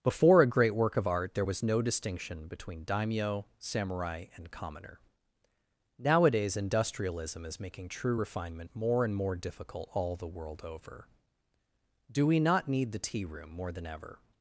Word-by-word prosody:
Before 165 +7 +9
a - - +7
great 120 -3 +4
work 110 0 +1
of - - +1
art 90 +1 -1
there 100 - +1
was 95 +2 -3
no 115 0 +2
distinction 90 -8 -4
between 85 -2 -12
daimyo, 105 -1 -2
samurai, 90 -6 -5
and 85 -1 -17
commoner. - - -13 1.0
Nowadays 140 - +4
industrialism 95 -6 -2
is 80 - -9
making 95 -1 -11
true 120 +4 -2
refinement 85 -7 -6
more 120 +2 +2
and 105 -4 -1
more 95 -1 -2
difficult 90 - -10
all 90 0 -2
the 85 0 -10
world 80 -2 -12
over. 80 -1 -13 1.0
Do 145 +1 +3
we 160 +1 +5
not 170 +3 +3
need 130 -3 -1
the 110 - -6
tea 110 -5 -4
room 80 -2 -13
more 90 +2 -8
than 85 -1 -10
ever? 80 -1 -13
100 Hz, 160 wpm, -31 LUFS, 85-115 Hz, 1.0 s, Before